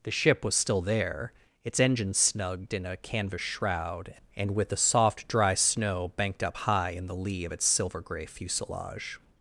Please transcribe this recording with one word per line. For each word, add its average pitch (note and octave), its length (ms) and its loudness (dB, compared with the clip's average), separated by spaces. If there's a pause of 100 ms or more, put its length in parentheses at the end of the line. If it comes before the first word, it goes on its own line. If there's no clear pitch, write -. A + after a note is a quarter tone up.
The A2 80 -6
ship - 320 4
was - 120 -2
still G2 260 2
there, F#2 520 -2 (300)
its - 160 -2
engine A#2+ 340 4
snugged F#2 600 0
in F#2 120 -4
a F#2 120 -6
canvas G2 440 -4
shroud F2 760 -4 (200)
and G2+ 200 -2
with G#2 140 2
the F#2+ 80 -2
soft, - 500 4
dry G#2 260 4
snow F#2 640 2
banked G2+ 280 -2
up F2+ 140 -4
high F#2 360 2
in F2+ 160 -8
the F2+ 80 -6
lee F#2 300 -4
of E2 80 -6
its E2 140 -4
silver - 360 0
gray D#2+ 260 -8
fuselage. - 920 -8 (220)